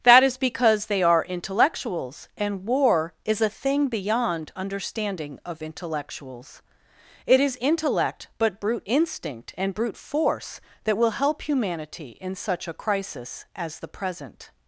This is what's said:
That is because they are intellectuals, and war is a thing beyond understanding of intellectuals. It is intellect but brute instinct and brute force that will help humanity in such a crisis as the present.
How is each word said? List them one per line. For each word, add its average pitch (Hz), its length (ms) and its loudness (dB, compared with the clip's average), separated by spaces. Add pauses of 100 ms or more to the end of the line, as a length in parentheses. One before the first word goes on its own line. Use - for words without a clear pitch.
That 247 200 10
is 262 140 0
because 240 500 2
they 196 160 0
are 170 220 4
intellectuals, 180 1080 -2
and 202 300 -4
war 208 480 2 (100)
is 214 160 0
a 214 100 2
thing 285 380 0
beyond 202 680 -2
understanding 190 920 -6
of 170 160 -8
intellectuals. 147 1000 -8 (680)
It 262 140 8
is 277 200 0
intellect 247 680 0 (120)
but 214 200 0
brute 214 260 -2
instinct 196 720 -2
and 190 180 0
brute 226 220 -2
force 240 640 -2 (240)
that 208 120 2
will 226 140 4
help 277 300 0
humanity 170 800 -4
in 185 140 -4
such - 320 -4
a 170 60 -6
crisis 196 720 -4 (100)
as 165 240 -6
the 165 80 -10
present. - 640 -8 (180)